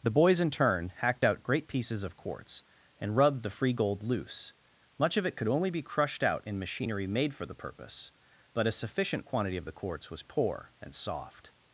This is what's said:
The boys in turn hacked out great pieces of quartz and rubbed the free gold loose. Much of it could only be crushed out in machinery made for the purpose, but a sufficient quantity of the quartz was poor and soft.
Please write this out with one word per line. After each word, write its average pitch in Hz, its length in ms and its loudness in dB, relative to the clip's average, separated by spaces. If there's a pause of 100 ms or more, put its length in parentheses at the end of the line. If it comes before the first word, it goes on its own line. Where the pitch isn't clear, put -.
The 117 80 4
boys 165 280 6
in 170 100 4
turn 95 460 2
hacked 123 300 0
out 104 180 4
great 151 260 0
pieces 110 360 -2
of 92 120 -6
quartz - 460 -8 (400)
and 107 160 0
rubbed 139 240 4
the 107 80 -4
free 127 240 0
gold 104 280 2
loose. - 520 -4 (440)
Much 165 200 2
of 185 80 0
it 170 100 -2
could 110 120 0
only 160 220 2
be 165 120 -4
crushed 143 420 -2
out 90 220 2
in 101 140 -4
machinery 101 480 -2
made 139 260 0
for - 140 -8
the - 80 -12
purpose, - 560 -10 (420)
but 113 140 2
a 110 60 2
sufficient - 520 -2
quantity 101 300 -2
of 85 100 -4
the 80 80 -10
quartz - 380 -6
was 78 120 -10
poor - 580 -2
and - 120 -12
soft. - 600 -8 (200)